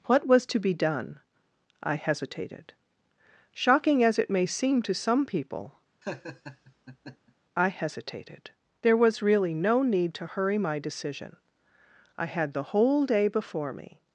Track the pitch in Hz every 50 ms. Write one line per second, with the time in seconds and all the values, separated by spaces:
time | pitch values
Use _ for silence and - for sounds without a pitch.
0 | _ - 240 277 - 254 254 254 247 - - 226 190 196 180 160 160 156 156 131
1 | 110 - 147 - _ _ _ _ _ _ _ _ _ _ _ _ - - 151 151
2 | - 160 151 - - - - - 180 - - - 165 - _ _ _ _ _ _
3 | _ _ _ _ _ _ _ _ _ _ _ - - 247 254 294 - 311 294 254
4 | 233 226 220 - - - 196 185 180 175 - - 262 269 277 247 220 - 185 -
5 | - 226 233 269 285 - - 160 135 _ - 82 101 147 _ _ _ _ _ _
6 | _ 202 165 135 _ 165 135 _ _ 143 131 _ _ 139 _ _ _ 131 131 _
7 | _ 139 - _ _ _ _ _ _ _ _ 180 180 196 - - 165 156 - -
8 | - - - 104 - - 151 - _ - _ _ _ _ _ _ - 233 226 226
9 | 233 226 220 - 214 208 208 208 190 175 160 160 170 208 233 254 277 254 214 180
10 | 175 170 - - 175 170 - 196 190 196 208 214 196 160 151 151 147 151 - -
11 | - 147 135 - - - - _ _ _ _ _ _ _ _ _ _ _ _ _
12 | _ _ _ - 170 160 - 175 160 143 143 139 139 - - 202 233 262 285 294
13 | 285 254 233 202 208 208 208 220 214 - - 160 147 139 - - - - - _
14 | _ _